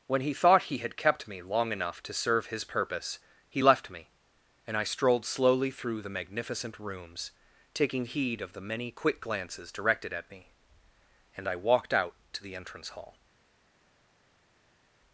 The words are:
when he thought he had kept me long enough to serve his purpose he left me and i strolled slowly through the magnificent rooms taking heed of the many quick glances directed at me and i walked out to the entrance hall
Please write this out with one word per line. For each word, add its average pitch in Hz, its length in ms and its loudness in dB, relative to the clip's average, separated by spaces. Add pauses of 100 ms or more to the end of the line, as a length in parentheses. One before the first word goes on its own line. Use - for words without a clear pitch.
when 131 140 2
he 143 120 -2
thought 180 300 8
he 131 160 -4
had 117 180 -8
kept - 300 2
me 98 140 -10
long 110 300 0
enough 90 320 -4
to - 100 -8
serve 117 340 2
his 110 160 -6
purpose - 560 -4 (300)
he 135 140 0
left 135 280 6
me 85 200 -14 (560)
and 110 120 -2
i 107 60 0
strolled 123 420 4
slowly 131 460 4
through 113 320 -4
the 98 80 -8
magnificent 104 680 -6
rooms 92 540 -8 (420)
taking 127 320 0
heed 120 340 -2
of 95 140 -8
the 95 80 -10
many 113 300 -6
quick - 280 -2
glances 92 520 -6
directed 101 420 -2
at 87 160 -10
me 92 220 -20 (840)
and 95 120 -8
i 92 80 -2
walked 113 360 2
out 95 220 0 (200)
to - 100 -12
the 95 120 -12
entrance - 340 -12
hall - 300 -16 (1900)